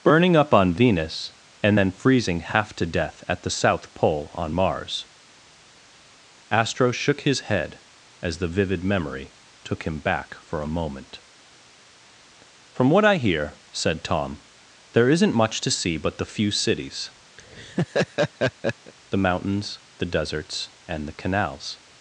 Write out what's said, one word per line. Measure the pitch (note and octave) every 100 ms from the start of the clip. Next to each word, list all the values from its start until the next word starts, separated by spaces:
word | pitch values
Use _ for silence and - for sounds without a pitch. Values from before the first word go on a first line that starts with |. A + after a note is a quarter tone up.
Burning | - D#3 F3+
up | D#3+ C#3
on | A2 F#2
Venus | E2+ B2 F2+ D#2+ - - - _ -
and | G#2+
then | G#2 F#2+
freezing | - C3 C3 G#2 E2+
half | - A2 G2+
to | -
death | F2 E2+ D2+ - -
at | F2+
the | -
south | - A#2 F2+ -
pole | - G#2+ D2+ D2+
on | - D#2+
Mars." | E2+ F#2 C#2 - - - - _ - _ _ - - - - - - _ - _
Astro | G#2+ A#2 - B2+
shook | A#2 - C#3
his | D3+ B2+ -
head | G2+ D2 - - - - -
as | F2+ D#2+
the | F2
vivid | F2 F#2+ F2+
memory | F#2 G2+ D2 C2+ C2+ _ - _
took | - G2+ -
him | D#2
back | F#2+ E2 - -
for | - D#2+
a | D2+
moment. | E2+ D#2 C2+ C2 - _ - - - _ _ _ _ _ _ _ _ - _ -
"From | - C3
what | F3+ G#3+
I | F#3+
hear," | A#2 D#2 D2 - -
said | - F#2+ D#2+
Tom, | - E2 C#2 C#2 - _ - - _
"there | A#2+ B2
isn't | E3+ G3+
much | A2+ A2 -
to | C3+
see | - F#2 D#2
but | F2 -
the | -
few | - G#2
cities, | - - D#2+ C2+ - - - - - - - - - D#3 - E3+ - D3+ - B2 - - - - - -
the | G2
mountains, | G2 F2+ G2 G2+ G2+ - _ -
the | F2
deserts | E2+ D#2 D#2 D2+ - - - -
and | D#2+
the | D2 -
canals." | G2 G2 F2 C2+ - - - -